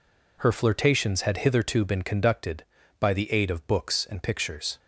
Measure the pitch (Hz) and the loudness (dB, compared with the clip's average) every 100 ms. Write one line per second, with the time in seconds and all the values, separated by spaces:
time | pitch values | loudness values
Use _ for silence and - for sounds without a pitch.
0 | _ _ _ _ 123 - 117 107 143 135 | _ _ _ _ 0 2 0 4 2 2
1 | 110 95 - 101 139 123 - 117 101 95 | 0 -2 -2 0 2 2 2 0 0 -2
2 | - 104 117 110 90 80 _ _ _ _ | -2 0 2 0 -6 -8 _ _ _ _
3 | 104 95 107 110 98 82 - 98 - - | 0 2 0 0 0 -2 0 -2 0 -4
4 | - - - 107 - 76 - - | -4 -6 -4 -4 -6 -6 -10 -10